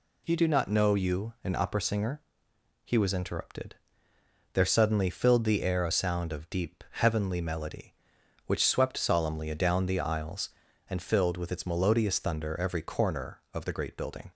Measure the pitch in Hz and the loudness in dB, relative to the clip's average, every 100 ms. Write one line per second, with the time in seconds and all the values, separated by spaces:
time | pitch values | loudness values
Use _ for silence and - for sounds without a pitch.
0 | _ _ - 165 165 147 - 107 104 101 | _ _ -4 2 4 4 2 4 4 4
1 | 92 90 110 - 95 90 - 107 - 104 | 2 0 -2 -6 -2 0 0 -2 -2 -2
2 | 107 147 _ _ _ _ _ _ - 117 | -2 -4 _ _ _ _ _ _ 0 2
3 | 98 92 90 85 - - - - _ _ | 2 0 -4 -6 -8 -12 -12 -14 _ _
4 | _ _ _ _ _ - 92 - 107 107 | _ _ _ _ _ 0 2 4 4 4
5 | 92 - 127 123 113 107 92 90 87 - | 0 2 4 4 4 0 2 0 0 0
6 | 92 87 85 76 78 92 85 _ - - | 0 -2 -2 -6 -4 -4 -4 _ -16 0
7 | 117 110 98 90 82 80 78 - - _ | 2 2 -2 -2 -4 -4 -6 -10 -16 _
8 | _ _ _ _ - 101 - - 131 - | _ _ _ _ -4 0 0 2 0 0
9 | - 85 80 78 78 78 87 92 92 92 | 0 2 2 -2 -4 0 2 2 0 0
10 | 80 80 78 90 - _ _ _ _ 90 | -2 -4 -4 -8 -10 _ _ _ _ -8
11 | - 107 90 90 87 90 - 85 95 117 | 0 2 2 0 -4 -4 -2 2 4 4
12 | 107 - 90 78 78 78 92 85 - - | 2 -2 -2 -4 -4 -4 -2 -2 -4 0
13 | 101 76 64 - _ 82 78 82 71 - | 0 0 -6 -12 _ -6 -4 -4 -6 -6
14 | 73 - - | -8 -8 -14